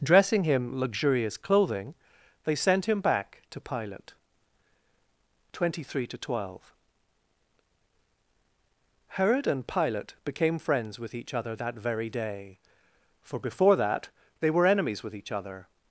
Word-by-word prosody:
Dressing 195 +5 +7
him 130 -3 +1
luxurious 125 -2 +1
clothing, 195 - +2 0.5
they 155 - +1
sent 190 +5 +3
him 210 -2 +2
back 100 - 0
to - - -11
Pilate. - - -8 1.4
Twenty 170 -2 -1
three 130 -2 -4
to - - -10
twelve 105 -9 -5 2.5
Herod 235 +9 +2
and 130 -5 -1
Pilate - - -2
became 160 +3 +1
friends 125 -10 -1
with 115 -3 -9
each 120 +2 -8
other 115 -1 -3
that 120 +1 -5
very 115 0 -3
day, 100 -4 -6 0.7
for - - -7
before 195 +2 +5
that 105 - -1 0.3
they 160 - +3
were 175 +3 +4
enemies 185 - +3
with 110 -1 -8
each 100 -1 -11
other. 95 -2 -7
130 Hz, 130 wpm, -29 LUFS, 110-175 Hz, 2.5 s, Dressing